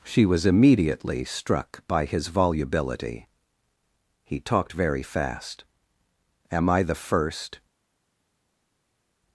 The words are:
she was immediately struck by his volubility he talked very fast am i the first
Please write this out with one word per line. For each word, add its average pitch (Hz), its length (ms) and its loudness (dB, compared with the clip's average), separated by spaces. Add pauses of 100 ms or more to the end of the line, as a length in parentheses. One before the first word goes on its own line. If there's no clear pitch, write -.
she - 220 2
was 87 200 2
immediately 95 800 4
struck - 640 -6
by 80 180 0
his 82 220 -4
volubility 71 1000 -2 (960)
he 73 160 -6
talked 98 340 -2
very 78 300 -2
fast - 600 -6 (880)
am 87 200 2
i 90 120 4
the 82 120 -2
first - 680 -4 (1700)